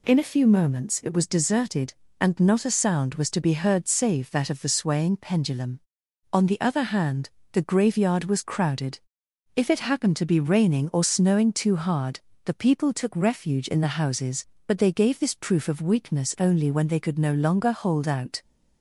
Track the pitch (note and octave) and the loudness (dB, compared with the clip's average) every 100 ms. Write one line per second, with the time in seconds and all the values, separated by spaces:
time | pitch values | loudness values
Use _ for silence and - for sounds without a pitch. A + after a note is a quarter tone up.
0 | - B3+ D4+ C#4+ B3 G3 D#3+ C3 - - | 4 2 2 2 4 4 2 0 -4 -6
1 | - E3+ E3 F3 D3+ A3 B3 D3 C3 _ | -2 -2 0 0 0 0 0 -4 -6 _
2 | - _ F#3 E3+ F#3 A3+ B3+ - A3 D#3+ | -20 _ -2 4 4 4 0 -2 0 0
3 | C3 D3+ D3 F#3 E3 D#3 G3 F#3+ - - | -2 -2 -4 0 0 0 0 0 0 -2
4 | A#3+ D3 B2+ D3+ C3+ C#3+ D3 - D#3 D3 | 0 -2 -2 -4 -4 -6 -4 -4 -2 0
5 | E3 G3 - F3+ C#3+ B2+ B2+ B2+ _ _ | 0 -2 -2 -4 -2 -4 -6 -10 _ _
6 | _ _ _ F#3+ F#3 G3+ A#3+ D4 A#3+ G#3 | _ _ _ 0 2 2 0 -2 -2 0
7 | D#3 C3+ C3+ _ _ G3 D#3 F#3 G#3+ G#3+ | 0 -2 -6 _ _ -4 0 2 2 2
8 | F#3+ F3+ E3+ G3+ - - E3 C3+ C3+ - | 0 0 0 -4 -4 -2 -2 -2 -6 -10
9 | _ _ _ _ _ - B3 D#4+ A3+ C4+ | _ _ _ _ _ -4 0 0 0 0
10 | G#3 E3 D#3+ E3 C#3+ G#3 G#3+ C#3 D3 E3+ | 0 0 2 2 4 4 4 2 0 0
11 | E3+ - F#3 G3+ A3 - G#3+ F3+ E3+ D#3+ | 0 2 2 4 2 0 0 0 0 -2
12 | C3 - _ - - - A#3+ C4+ D4 - | -2 -8 _ -12 -8 0 2 2 0 -2
13 | A#3 F3 G#3 B3 E3 C3+ C3 D#3+ D#3 D3+ | -4 0 -2 -2 -4 -4 -2 -2 -2 -2
14 | D3 B2+ C3 C3 - _ - G3+ G3 E3+ | -2 -2 -6 -6 -12 _ -6 0 2 2
15 | G#3+ C4+ D4 - - E3+ D#3 D3+ D#3+ A#3 | 0 0 -4 -6 -2 -2 0 -4 0 -2
16 | - D3 C3+ - F#3 F3 D3 D3 D#3 D#3+ | 0 -4 -4 -2 2 2 2 0 0 -2
17 | E3 D3+ D3+ D3 D3+ F#3+ A#3+ A3+ G3 D#3 | -2 -2 0 0 2 2 0 -2 -2 0
18 | D3 C3+ B2+ - _ _ _ _ | -2 -4 -6 -12 _ _ _ _